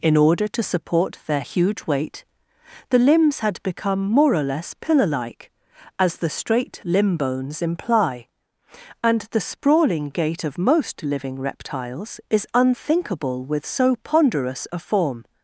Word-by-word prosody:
In 155 -1 +4
order 165 +7 +4
to 230 +2 -3
support 175 -1 -1
their 145 -2 0
huge 175 - -1
weight, 145 0 -3 0.7
the 250 - +6
limbs 295 +2 +5
had 210 -4 -2
become 195 +1 -2
more 255 +8 +4
or 155 - +1
less 140 +4 -4
pillar 300 -9 +2
like, 125 -7 -5 0.5
as 180 -3 +2
the 165 - -2
straight 235 +9 -2
limb 190 +1 +2
bones 135 +2 -4
imply, 170 - 0 0.7
and 230 -2 +3
the 220 - +1
sprawling 280 - +2
gait 165 +3 -3
of 150 -3 -5
most 280 - +1
living 135 -2 -4
reptiles 135 - -7
is 215 -1 +1
unthinkable 245 - +1
with 150 +1 -3
so 255 0 +2
ponderous 215 - +1
a 175 - -5
form. 160 - -1
175 Hz, 145 wpm, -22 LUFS, 145-230 Hz, 0.7 s, the